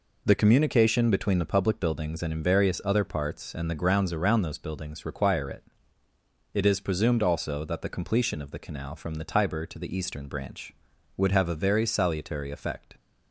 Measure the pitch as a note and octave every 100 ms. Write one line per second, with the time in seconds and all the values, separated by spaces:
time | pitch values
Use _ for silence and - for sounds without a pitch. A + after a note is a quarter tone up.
0 | _ _ - G#2 G#2 B2+ D3+ B2 A2 -
1 | A#2 G#2 - F#2 E2 G2 G2 - E2+ D#2
2 | D#2 E2 E2 D#2+ D#2+ F#2+ G2 F2 G2 G2+
3 | F#2+ D#2 D2 - - - E2 D#2 F2+ G2
4 | F#2+ D#2+ F#2 A2+ E2+ D2 D#2 D2+ D#2 D#2
5 | D#2+ - G2+ E2+ C#2 A1+ _ _ _ _
6 | _ _ _ _ _ G#2 G2 G2 - F2+
7 | A#2 A#2+ G2 E2+ - D2 D#2 E2+ F2+ -
8 | E2+ A2+ B2 D2+ C#2+ - - C#2+ C#2 -
9 | E2 D#2 D#2 G#2 G2 D#2+ E2 - E2 F#2
10 | - D2 C#2 C#2+ C#2 - - _ _ _
11 | _ - F#2+ G2 E2+ D#2+ F#2+ G#2 A2+ -
12 | F2+ D#2+ - D2 C#2 C#2+ E2+ C2+ _ -
13 | _ _ _